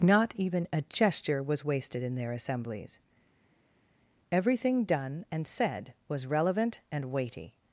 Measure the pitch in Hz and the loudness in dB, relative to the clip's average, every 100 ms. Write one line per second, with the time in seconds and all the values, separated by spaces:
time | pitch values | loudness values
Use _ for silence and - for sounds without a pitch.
0 | 180 208 226 - 185 180 170 156 - - | 8 6 4 0 0 0 0 -2 -2 2
1 | 214 - - 139 139 147 147 139 - 123 | 4 4 0 -2 0 -2 0 -2 -2 -4
2 | 123 127 120 120 - 127 117 107 - - | -4 -2 -4 -4 -2 -2 -4 -8 -10 -16
3 | _ _ _ _ _ _ _ _ _ _ | _ _ _ _ _ _ _ _ _ _
4 | _ _ _ 180 190 254 254 254 214 151 | _ _ _ 2 2 2 2 2 2 0
5 | 135 151 - 160 156 - 220 107 - - | -2 -8 -6 -6 -4 -2 -2 -2 -10 -20
6 | _ 143 127 151 175 185 233 - _ 147 | _ -6 0 2 2 2 -2 -4 _ -6
7 | 131 135 123 - 85 _ _ | -2 -2 -4 -8 -14 _ _